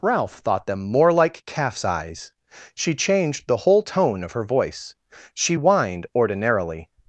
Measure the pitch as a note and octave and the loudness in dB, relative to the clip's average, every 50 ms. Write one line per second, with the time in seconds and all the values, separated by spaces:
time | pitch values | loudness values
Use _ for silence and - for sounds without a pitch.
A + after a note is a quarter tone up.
0 | F3+ G#3 B3 F#3+ A2+ F#2+ - - _ A2+ G2 F#2+ - - G2 G2 G2 G2 A2 C#3 | 0 0 0 0 -2 -4 -8 -6 _ -2 -2 0 -2 -4 -6 -4 -4 0 2 4
1 | D#3+ F3 E3+ E3+ E3 E3 E3 - _ - - D#3 C#3+ B2 G#2 - - G2 F2 D#2+ | 4 6 6 4 2 2 0 -8 _ -10 -6 -4 -4 -4 -4 -4 -4 -2 -2 -2
2 | D#2+ E2 E2 - - - _ _ _ _ - - - - _ - - F3 D#3 - | -4 -8 -12 -14 -16 -20 _ _ _ _ -20 -20 -20 -20 _ -6 -4 -4 -2 -2
3 | - - G3 G3 F3+ D3+ C#3 - _ - B2 A2 - F3+ G3 G#3 G#3 - - F#3 | 0 0 2 2 2 0 -4 -6 _ -2 -2 2 4 4 4 4 4 0 0 0
4 | F#3 C3+ G2+ F#2 F2 E2+ - A#2+ A2 G#2 B2+ C3 G2+ D2+ - - - - - _ | 2 2 0 -2 -6 -6 -6 -6 -4 0 0 0 0 -2 -6 -12 -18 -18 -20 _
5 | _ _ - - - _ _ - - - E3+ E3 C#3+ F#3 G3+ F#3 B2+ G2 F2+ F2 | _ _ -20 -20 -20 _ _ -6 -2 -2 -2 2 2 2 4 4 0 -2 -4 -8
6 | E2+ - _ B2 A#2 G2+ G2+ G2 G#2+ A#2+ A#2 G2+ F2 E2 D#2+ D#2+ E2+ _ _ _ | -10 -4 _ 0 0 0 0 -2 0 0 0 0 -2 -4 -8 -12 -14 _ _ _
7 | _ | _